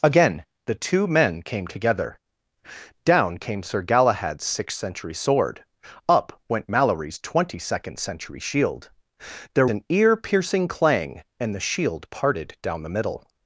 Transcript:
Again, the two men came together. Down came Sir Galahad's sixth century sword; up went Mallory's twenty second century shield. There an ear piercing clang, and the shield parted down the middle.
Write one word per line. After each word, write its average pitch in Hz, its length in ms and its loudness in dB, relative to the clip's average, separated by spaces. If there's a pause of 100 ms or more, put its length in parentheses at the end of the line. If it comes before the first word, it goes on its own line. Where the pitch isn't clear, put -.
Again, 143 420 4 (200)
the 117 80 -2
two 185 320 0
men 135 380 2
came 95 240 -6
together. 101 520 -2 (840)
Down 117 320 4
came 101 240 -6
Sir 95 220 -4
Galahad's 104 600 2
sixth - 360 -6
century 90 340 -8
sword; 107 500 0 (460)
up - 400 2
went 113 180 -2
Mallory's 98 520 0
twenty 175 400 -2
second - 400 -6
century 80 400 -10
shield. 92 500 -2 (640)
There 131 160 6
an 107 200 0
ear 220 280 6
piercing 190 500 0
clang, 98 560 0 (160)
and 113 160 -2
the 95 60 -6
shield 92 500 -4
parted 85 520 -2
down 82 200 -4
the 78 60 -8
middle. 92 400 -4 (160)